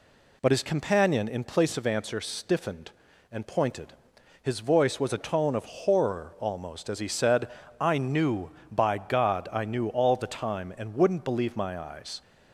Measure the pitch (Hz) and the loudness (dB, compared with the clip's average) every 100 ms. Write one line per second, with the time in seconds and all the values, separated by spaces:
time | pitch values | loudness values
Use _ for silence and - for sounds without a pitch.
0 | _ _ _ _ 127 131 - 156 - 202 | _ _ _ _ 2 2 2 -4 2 4
1 | 196 135 104 120 120 - 165 - 117 107 | 6 4 0 -4 0 2 2 2 0 0
2 | - 110 - - - 175 - 85 80 _ | -2 -6 -6 -10 -2 -2 -2 -10 -16 _
3 | _ _ _ 113 - - 135 - 76 - | _ _ _ -10 -4 0 0 -2 -16 -18
4 | _ _ _ _ 139 110 113 165 135 - | _ _ _ _ -6 -4 4 4 4 2
5 | 131 113 - 165 151 120 - - - 196 | -2 -2 -2 0 0 -2 -4 -4 2 4
6 | 123 90 80 - 107 95 87 82 - 101 | 2 -2 -10 -6 -4 -4 -8 -10 -8 -6
7 | 104 - 120 120 120 - - - 160 151 | -4 0 4 4 0 -12 -20 -2 0 0
8 | 127 151 156 107 87 - - 107 107 101 | 0 0 2 0 -4 -14 -6 2 2 2
9 | 95 127 113 92 87 110 107 120 113 123 | 0 2 2 0 -2 -4 -2 -2 -2 2
10 | 127 127 - - 113 98 90 92 110 110 | 2 2 -2 -4 -4 -4 -6 -10 -8 2
11 | 185 180 131 120 120 110 95 90 76 76 | 2 2 -2 0 0 -2 -4 -4 -8 -12
12 | - - _ _ _ | -14 -14 _ _ _